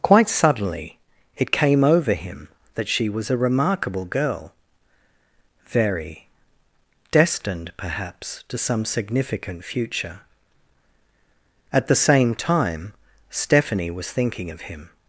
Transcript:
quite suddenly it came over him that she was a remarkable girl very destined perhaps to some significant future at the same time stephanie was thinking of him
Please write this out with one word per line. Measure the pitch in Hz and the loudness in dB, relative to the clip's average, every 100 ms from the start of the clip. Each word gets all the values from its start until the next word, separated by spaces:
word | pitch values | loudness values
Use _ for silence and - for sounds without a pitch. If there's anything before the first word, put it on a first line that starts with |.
quite | - 208 226 | 8 6 6
suddenly | - 160 117 101 82 80 - _ _ _ - | 2 2 2 -2 -4 -10 -16 _ _ _ -4
it | 127 | -2
came | - 147 143 | 2 4 6
over | 139 170 131 | 6 4 2
him | 95 95 80 76 _ _ | -2 -4 -12 -16 _ _
that | - 107 | -8 -4
she | - 110 | -2 -2
was | 104 110 | -2 -2
a | 127 | 0
remarkable | 123 127 156 190 - 95 | 2 2 0 0 -4 -4
girl | 90 135 147 85 80 _ _ _ _ _ _ _ _ _ _ _ _ | -4 -2 -2 -4 -10 _ _ _ _ _ _ _ _ _ _ _ _
very | 120 107 90 78 80 _ _ _ _ _ _ _ _ _ | 0 0 -2 -8 -14 _ _ _ _ _ _ _ _ _
destined | 151 170 - - 87 85 - | 4 4 2 -6 -6 -10 -10
perhaps | 90 80 90 - - - - | -8 -6 -8 -10 -14 -14 -10
to | 123 | -6
some | - 117 | -2 -2
significant | 110 - 104 123 131 104 - 87 | 0 -4 0 -2 -2 -4 -6 -12
future | - 123 117 - 87 87 _ _ _ _ _ _ _ _ _ _ _ _ _ _ _ | -6 -4 -4 -6 -8 -12 _ _ _ _ _ _ _ _ _ _ _ _ _ _ _
at | 139 - | -2 2
the | |
same | 135 - 139 120 | 2 6 6 4
time | 113 - 170 104 80 98 - _ _ _ | 0 0 0 0 -4 -10 -16 _ _ _
stephanie | - - 147 - 101 85 | -10 4 4 4 -4 -4
was | 87 - | -6 -6
thinking | - 123 - 87 | -2 -2 -4 -10
of | 82 | -10
him | - 78 71 _ | -14 -14 -16 _